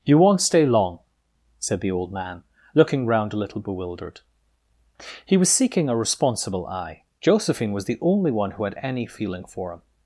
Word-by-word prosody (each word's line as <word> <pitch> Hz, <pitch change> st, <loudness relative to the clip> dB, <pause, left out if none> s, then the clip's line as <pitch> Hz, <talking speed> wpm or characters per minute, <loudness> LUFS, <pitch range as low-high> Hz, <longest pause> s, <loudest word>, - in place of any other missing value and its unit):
"You 145 Hz, +1 st, +6 dB
won't 190 Hz, +2 st, +6 dB
stay 175 Hz, -5 st, +5 dB
long," 95 Hz, -9 st, +2 dB, 0.6 s
said -, -, -3 dB
the 95 Hz, -, -2 dB
old 90 Hz, 0 st, -4 dB
man, 90 Hz, -2 st, -9 dB, 0.3 s
looking 150 Hz, -4 st, +4 dB
round 110 Hz, -2 st, 0 dB
a -, -, -4 dB
little 105 Hz, +1 st, -6 dB
bewildered. 90 Hz, -3 st, -9 dB, 1.0 s
He 195 Hz, -, +4 dB
was 185 Hz, -1 st, +5 dB
seeking 190 Hz, -, +4 dB
a 120 Hz, -, 0 dB
responsible 110 Hz, -, -1 dB
eye. 95 Hz, 0 st, -10 dB, 0.2 s
Josephine 210 Hz, -, +2 dB
was 100 Hz, -1 st, -5 dB
the 120 Hz, +1 st, -4 dB
only 175 Hz, -1 st, +2 dB
one 105 Hz, -4 st, -2 dB
who 110 Hz, -, -7 dB
had 100 Hz, -, -4 dB
any 130 Hz, -3 st, -4 dB
feeling 95 Hz, -5 st, -8 dB
for 90 Hz, -2 st, -10 dB
him. 85 Hz, -, -18 dB
110 Hz, 180 wpm, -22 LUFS, 95-150 Hz, 1.0 s, You